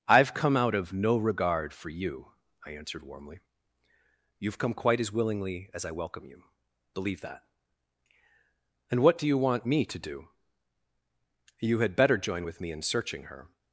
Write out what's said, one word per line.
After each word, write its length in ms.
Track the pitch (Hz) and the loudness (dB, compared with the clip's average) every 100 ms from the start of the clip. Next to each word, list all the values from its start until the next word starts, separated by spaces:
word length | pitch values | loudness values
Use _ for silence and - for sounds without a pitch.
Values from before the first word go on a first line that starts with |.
| - | 10
"I've 260 | 117 139 | 8 8
come 240 | - 151 135 | 2 2 4
out 180 | 123 | 4
of 180 | 101 87 | 0 -2
no 240 | 95 107 117 | 0 2 4
regard 560 | 110 92 87 82 78 | 2 0 0 0 -2
for 160 | - 82 | -10 -12
you," 420 | 82 92 67 - _ _ _ | -6 -6 -6 -14 _ _ _
I 60 | 76 | -16
answered 320 | 76 76 80 | -14 -12 -12
warmly. 360 | 69 69 71 87 _ _ _ _ _ _ _ _ _ _ | -12 -16 -14 -18 _ _ _ _ _ _ _ _ _ _
"You've 180 | 101 - | -6 -4
come 160 | 127 | -6
quite 260 | 113 120 117 | 0 0 2
as 120 | 107 | 0
willingly 580 | 107 110 104 95 90 92 | 0 -2 -2 -4 -6 -10
as 120 | 87 | -10
I 60 | 85 | -8
welcome 340 | 80 82 - | -6 -6 -8
you. 180 | 67 - _ _ _ _ _ | -16 -20 _ _ _ _ _
Believe 280 | 92 98 92 | -6 -6 -6
that. 220 | - - _ _ _ _ _ _ _ _ _ _ _ _ _ _ _ | -10 -14 _ _ _ _ _ _ _ _ _ _ _ _ _ _ _
And 120 | 120 | 4
what 160 | 143 170 | 4 4
do 80 | |
you 120 | 151 139 | 0 2
want 280 | 131 120 | 2 0
me 200 | 117 151 | 0 0
to 140 | - 87 | 0 -6
do?" 300 | 80 69 - _ _ _ _ _ _ _ _ _ _ _ _ _ | -10 -12 -14 _ _ _ _ _ _ _ _ _ _ _ _ _
"You 200 | 113 113 | 0 2
had 160 | 110 | 2
better 220 | 90 139 110 | 4 4 4
join 280 | 107 87 | 0 -4
with 160 | 85 - | -6 -6
me 100 | 87 | -8
in 100 | 78 | -6
searching 420 | - 120 - 71 | -4 -4 -4 -12
her." 260 | 71 67 69 _ _ | -14 -16 -20 _ _